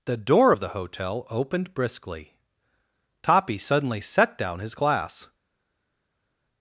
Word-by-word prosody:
The 125 -2 -3
door 105 - +6
of - - +4
the - - -5
hotel 95 +4 -7
opened 175 +10 -4
briskly. 95 - -7 0.8
Toppy 110 - +3
suddenly 130 +1 -1
set 105 - +2
down 90 -1 -5
his 110 +2 -8
glass. 145 +3 -2
115 Hz, 120 wpm, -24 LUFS, 95-135 Hz, 0.8 s, door